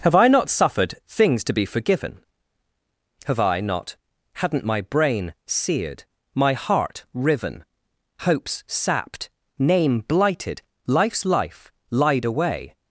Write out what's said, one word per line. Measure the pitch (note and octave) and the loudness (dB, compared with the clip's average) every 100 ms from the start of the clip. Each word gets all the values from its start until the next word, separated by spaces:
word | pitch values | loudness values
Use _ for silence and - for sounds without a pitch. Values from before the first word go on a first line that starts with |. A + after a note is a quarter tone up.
Have | E3+ | 4
I | F3 B3 | 6 6
not | C4+ - | 4 2
suffered | - F3+ - F#2 - _ | 2 2 2 -2 -4 _
things | - G#3+ A#2+ | 2 2 4
to | - | 0
be | A2 | -2
forgiven? | G2 A#2 A2 F#3+ D2 - _ _ _ _ _ _ _ _ _ _ | -2 -2 0 -2 -2 -12 _ _ _ _ _ _ _ _ _ _
Have | - A#2+ | -4 0
I | G2 F2+ | 2 0
not | G#2 F2+ - - _ _ _ | -2 -4 -6 -18 _ _ _
hadn't | - F3 D3+ | -6 -2 -2
my | A2 G#2+ | -2 -4
brain | F#2+ D3 D3+ A2 F2+ - | -2 0 0 -2 -6 -10
seared, | - - - D3 D#2+ C#2 - _ _ | -6 -4 -2 -2 -4 -10 -20 _ _
my | B2+ C#3 | 0 0
heart | C3 - F3+ E2+ - - | 0 0 0 0 -8 -12
riven, | B2 C#3 C#3 F2 A1+ - _ _ _ _ _ | -4 0 0 -2 -10 -18 _ _ _ _ _
Hopes | F3+ D#3 - - | 0 0 -2 -10
sapped, | - - - C#3 - - - _ _ - | -6 -4 -2 -2 -6 -14 -16 _ _ -2
name | C3+ F#3 D#3 A#2+ - | 2 4 2 0 0
blighted, | E3 G3+ F3+ - D#2 _ _ - | 0 2 -2 -8 -10 _ _ -2
Life's | C#3+ A3 - | 0 0 -2
life | F#3 D#3+ D#2+ - - _ _ | 0 0 -2 -10 -20 _ _
lied | A#2+ D3 C#3 | 0 2 2
away? | A#2 A#2+ E3+ D#2+ - _ _ | -2 -2 -2 -4 -10 _ _